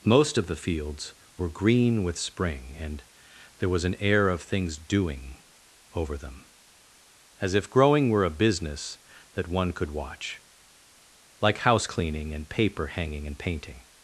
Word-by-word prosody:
Most 145 +4 +6
of 115 - +2
the 85 - -4
fields 75 -2 -5 0.2
were 90 -2 -3
green 115 +4 +4
with 85 -1 -3
spring, 70 -9 -4
and 75 -2 -9 0.5
there 95 - -1
was 90 -1 +1
an 90 +2 0
air 100 -1 +4
of 90 -3 -1
things 90 -3 -3
doing 75 -6 -3 0.5
over 80 -3 -4
them, 70 -2 -15 1.0
as 95 -1 -1
if 100 0 +2
growing 140 +1 +7
were 105 -3 +4
a 90 - +2
business 80 -4 0 0.4
that 90 -2 -4
one 90 -1 0
could - - -4
watch, 75 -1 -8 1.0
like - - +4
house - - +5
cleaning 75 -1 -3
and 75 0 -9
paper 100 -3 0
hanging 75 -4 -6
and 75 0 -10
painting. 85 -5 -7
85 Hz, 155 wpm, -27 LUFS, 75-100 Hz, 1.0 s, growing